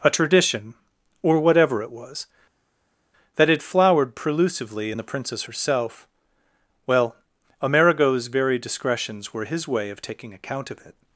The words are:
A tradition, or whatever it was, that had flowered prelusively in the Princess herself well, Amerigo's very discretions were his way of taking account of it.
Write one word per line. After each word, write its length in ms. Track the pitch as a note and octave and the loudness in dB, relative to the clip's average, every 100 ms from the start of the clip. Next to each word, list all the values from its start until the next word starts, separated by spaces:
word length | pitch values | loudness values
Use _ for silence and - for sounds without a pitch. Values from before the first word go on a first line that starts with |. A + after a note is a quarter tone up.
A 60 | D3 | 2
tradition, 640 | - D#3 F3+ - A2 A2 - _ _ _ _ | 2 4 4 2 -4 -10 -20 _ _ _ _
or 180 | D#3+ D#3+ | 0 2
whatever 440 | D#3+ E3 D#3 A2+ | 4 4 4 0
it 80 | A#2 | -6
was, 340 | A#2 B2 D3 - _ _ _ _ _ _ _ _ _ _ - | -12 -14 -16 -16 _ _ _ _ _ _ _ _ _ _ 2
that 100 | D#3 | 2
had 160 | D#3 | 2
flowered 520 | - F#3 F#3+ E3 C3 | 0 4 4 4 0
prelusively 760 | - D#3 D3 F3+ - A2 G#2+ G#2+ | -2 -4 0 0 -2 -10 -6 -6
in 80 | G#2+ | -6
the 80 | |
Princess 400 | A2 C#3 B2 A2+ | -8 -8 -8 -10
herself 640 | - - - C3+ A#2 - _ _ _ _ _ _ _ _ - | -10 -8 -2 -2 -2 -10 _ _ _ _ _ _ _ _ 2
well, 280 | B2+ A#2 _ _ _ _ _ | 2 2 _ _ _ _ _
Amerigo's 640 | C3+ D3 E3+ D3+ C#3+ C3 A#2+ | 2 4 4 4 2 2 -2
very 300 | C3 C3+ B2 | -2 0 -2
discretions 760 | A#2 - C3+ A#2+ - G#2 G2+ | -4 -6 -2 -2 -4 -10 -12
were 140 | A2+ G#2+ | -10 -6
his 220 | E3 D3+ | -8 -4
way 220 | A#2+ G#2 | -4 -4
of 120 | G2+ | -12
taking 320 | - A2 A#2 | -12 -12 -14
account 360 | F#2+ - C3+ - | -18 -10 -10 -8
of 100 | A#2 | -14
it. 160 | E2 _ _ | -18 _ _